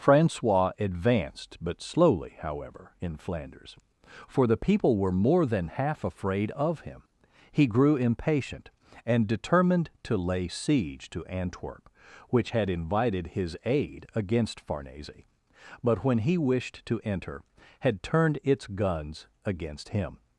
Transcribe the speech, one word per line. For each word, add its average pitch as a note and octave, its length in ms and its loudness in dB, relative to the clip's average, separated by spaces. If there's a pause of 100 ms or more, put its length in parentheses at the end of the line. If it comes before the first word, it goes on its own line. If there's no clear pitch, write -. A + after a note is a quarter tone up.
Francois A#2 760 4
advanced F#2 800 0
but E2+ 180 -6
slowly, C3+ 600 2
however, D2 600 -10
in E2 160 -6
Flanders, D2+ 580 -10 (540)
for C3 180 2
the A2 100 4
people F3 400 2
were F#2+ 140 2
more C3+ 340 4
than G#2 220 -2
half C#3 400 -4
afraid G2+ 460 -2
of D3+ 300 -4
him; - 240 -16 (460)
he D3+ 160 4
grew C3+ 300 4
impatient, B2 760 -2 (360)
and A#2 220 2
determined F3 600 2 (120)
to A2+ 140 -2
lay F2+ 320 -2
siege F2+ 640 -2
to F2 160 -8
Antwerp, F2+ 600 -8 (400)
which A#2+ 220 0
had G#2 180 0
invited F#2 680 -2
his E2+ 260 -4
aid A#2 400 -2 (120)
against A2 420 -2
Farnese, D2 680 -12 (540)
but A2+ 220 2
when B2+ 160 2
he D3+ 180 0
wished B2+ 500 -2
to A2+ 180 -2
enter F2 400 -6 (340)
had A2 240 0
turned D#3+ 400 0
its C3+ 240 0
guns F2+ 640 -4 (160)
against D#2+ 460 -6
him. F#2+ 280 -4 (200)